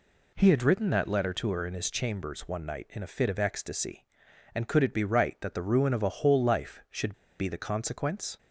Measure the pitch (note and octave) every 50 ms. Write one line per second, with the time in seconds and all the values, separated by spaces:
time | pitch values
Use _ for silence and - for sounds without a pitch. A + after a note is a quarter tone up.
0 | _ _ _ _ _ _ _ - G3 G3 E3 B2 A#2+ C3+ F#3 - A3 G3 A#2+ G2+
1 | - - G2+ G2+ F#2 F#2 F2+ - - G#2+ F#2+ F2 F2 F2+ F2+ F2+ F2 - - -
2 | B2+ A#2+ G#2+ G2 D#2+ D2+ D2 - - - F2+ F2 D#2 D2 D2 C2+ - _ - A2
3 | G2+ - - - C3 G#2+ F#2 G2+ G#2 G2 - - - - - - - - - -
4 | _ _ _ _ _ _ - - _ - _ A2+ A#2 - - D3+ C#3+ A2+ - A2
5 | G#2 G2 A2 A#2+ G2+ D2 - _ - F#2+ - F#2 F2 G2 A#2 C3 C#3 C#3 B2+ A2
6 | G#2+ F#2+ - - - C#3+ C#3+ C3+ B2 A#2+ A2+ D#2+ C#2 - - - - _ - -
7 | - G#2+ - _ _ _ _ - G2 F#2 F2 E2+ - - G#2 A2 - - B2+ -
8 | - C#3+ F#3 G#3+ - - - _ _ _